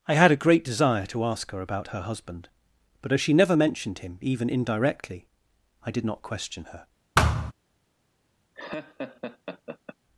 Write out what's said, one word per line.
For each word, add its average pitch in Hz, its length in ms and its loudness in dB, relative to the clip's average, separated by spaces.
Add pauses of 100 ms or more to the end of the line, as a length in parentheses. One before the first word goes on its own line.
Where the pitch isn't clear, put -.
I 156 80 2
had 170 160 8
a 147 40 6
great 165 280 4
desire 120 440 0
to 113 160 -4
ask 113 280 -4
her 95 100 -8
about 98 280 -6
her 101 120 -6
husband. 87 480 -10 (520)
But 127 100 -6
as 135 100 2
she 151 120 2
never 180 240 6
mentioned 151 440 0
him 90 220 -14
even 123 280 -2
indirectly, 117 800 -2 (580)
I 120 60 -4
did 113 160 -2
not 110 180 -6
question - 480 -10
her. - 160 -20 (3250)